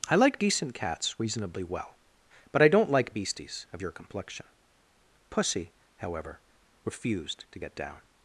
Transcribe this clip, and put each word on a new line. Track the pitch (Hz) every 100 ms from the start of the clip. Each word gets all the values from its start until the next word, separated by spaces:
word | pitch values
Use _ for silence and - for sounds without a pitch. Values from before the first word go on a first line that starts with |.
| -
I |
like | 170 269 -
decent | 202 - 147
cats | - 92 80 - -
reasonably | 113 113 98 90
well; | 85 87 - - _ _ _ - -
but | 143
I | 151
don't | 190 202
like | 139 123
beasties | 107 95 - 71 - -
of | 85
your | 90
complexion." | - 85 101 - - - _ _ _ _ _ _ _ _
Pussy, | - 196 98 82 _ _ _
however, | 90 82 73 - _ _ _ _
refused | - - 123 98 73 - -
to | 92
get | 80 -
down. | 71 73 _ _